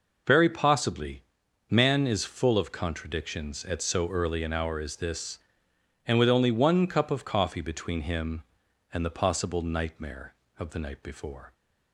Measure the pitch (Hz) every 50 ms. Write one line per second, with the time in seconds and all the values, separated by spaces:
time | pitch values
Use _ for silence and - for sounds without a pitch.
0 | _ _ _ _ _ - 131 160 170 165 165 - - 143 147 - - 110 85 76
1 | 76 71 67 - _ _ _ _ _ _ _ _ _ _ 104 110 123 135 139 143
2 | 143 131 110 95 - - - - - 127 117 101 87 - - - 92 85 80 -
3 | - 82 82 80 76 - - 85 76 73 73 - - 92 87 80 - - - 92
4 | 85 87 92 90 87 82 80 82 82 80 80 82 82 82 80 78 78 76 - -
5 | 87 85 80 - - - - - _ _ _ _ _ _ _ _ _ _ _ _
6 | _ - 117 117 120 120 123 127 127 123 113 110 131 160 175 180 185 180 - 156
7 | 147 - 147 123 - - - 104 92 82 - 90 82 85 80 - - - 87 82
8 | 78 87 85 82 80 80 80 80 - _ _ _ _ _ _ _ _ _ - 87
9 | 82 85 - - 104 92 85 - - 92 87 87 82 82 80 82 82 80 - _
10 | 78 71 67 67 65 - _ _ _ _ _ - 92 78 - 87 78 71 69 -
11 | _ 71 69 - - 76 69 65 - - _ _ _ _ _ _ _ _